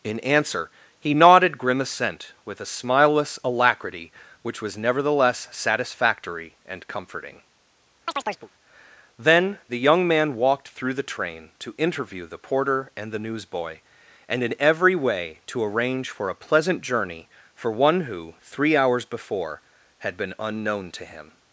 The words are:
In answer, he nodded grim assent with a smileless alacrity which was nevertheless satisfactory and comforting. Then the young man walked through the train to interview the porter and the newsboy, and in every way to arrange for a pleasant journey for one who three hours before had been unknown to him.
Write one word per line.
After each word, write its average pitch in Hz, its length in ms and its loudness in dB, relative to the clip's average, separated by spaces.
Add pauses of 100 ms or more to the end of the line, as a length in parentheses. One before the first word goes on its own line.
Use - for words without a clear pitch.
In 110 180 -6
answer, 139 500 0 (280)
he 147 140 0
nodded 170 460 8
grim 127 220 0
assent 117 540 -6 (100)
with 101 160 -12
a 101 60 -10
smileless 147 760 2
alacrity 117 680 0 (300)
which 113 200 -6
was 104 160 -6
nevertheless 127 760 2
satisfactory 107 1120 -2
and 92 240 -14
comforting. 87 540 -12 (1800)
Then 175 500 2
the 120 120 -4
young 165 280 4
man 156 280 2
walked 131 340 0
through 127 240 -6
the 135 100 -4
train 82 460 -8 (100)
to - 180 -12
interview 120 480 -4
the 82 120 -14
porter 135 580 -2
and 107 160 -8
the 107 80 -6
newsboy, 92 600 -8 (480)
and 123 140 -2
in 117 160 -2
every 165 380 4
way 95 520 -2
to 120 160 -4
arrange 123 460 -2
for 98 200 -6
a 90 60 -6
pleasant 160 460 0
journey 95 460 -4 (260)
for - 180 -4
one 151 300 2
who 87 400 -8
three 151 340 0
hours 123 300 2
before 87 560 -8 (380)
had 92 180 -6
been 95 220 -6
unknown 107 520 -4
to - 140 -14
him. 78 280 -18 (200)